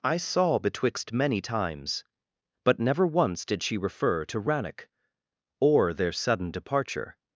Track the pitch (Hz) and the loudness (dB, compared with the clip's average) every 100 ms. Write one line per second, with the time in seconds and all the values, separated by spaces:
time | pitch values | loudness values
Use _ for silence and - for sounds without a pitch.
0 | 131 170 - 185 180 120 101 - 123 - | 0 -2 0 2 4 2 0 0 -2 -2
1 | - 120 143 107 - 113 90 73 69 - | -6 0 0 0 -2 -2 -2 -4 -8 -8
2 | - _ _ _ _ _ - - 117 143 | -10 _ _ _ _ _ 2 2 2 2
3 | 185 160 127 87 - 104 - 107 92 - | 2 2 0 -2 -4 -4 -2 -2 -4 -2
4 | 131 82 78 113 107 151 90 - - _ | 0 0 -2 -4 -2 -2 -4 -10 -20 _
5 | _ _ _ _ _ _ 147 147 90 85 | _ _ _ _ _ _ 4 6 4 2
6 | 90 - - 107 87 90 - 139 131 - | -2 0 0 0 -2 -8 -2 -4 -2 -6
7 | 53 - _ | -8 -14 _